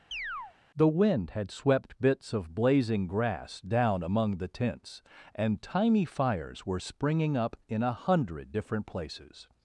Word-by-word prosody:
The 155 Hz, +1 st, +6 dB
wind 155 Hz, -, +3 dB
had 105 Hz, -2 st, -5 dB
swept 135 Hz, -2 st, +1 dB
bits 135 Hz, -1 st, +2 dB
of 85 Hz, -7 st, -4 dB
blazing 115 Hz, -4 st, +3 dB
grass 100 Hz, -, -3 dB
down 115 Hz, -6 st, +2 dB
among 100 Hz, +3 st, 0 dB
the 90 Hz, -, -6 dB
tents, 120 Hz, +5 st, -5 dB, 0.3 s
and 105 Hz, 0 st, 0 dB
tiny 215 Hz, +2 st, +3 dB
fires 130 Hz, -, -3 dB
were 95 Hz, -1 st, -2 dB
springing 150 Hz, -, 0 dB
up 115 Hz, 0 st, -2 dB
in 110 Hz, +1 st, -1 dB
a 125 Hz, 0 st, +1 dB
hundred 105 Hz, -, -1 dB
different 110 Hz, 0 st, -4 dB
places. -, -, -11 dB
115 Hz, 145 wpm, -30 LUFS, 100-140 Hz, 0.3 s, The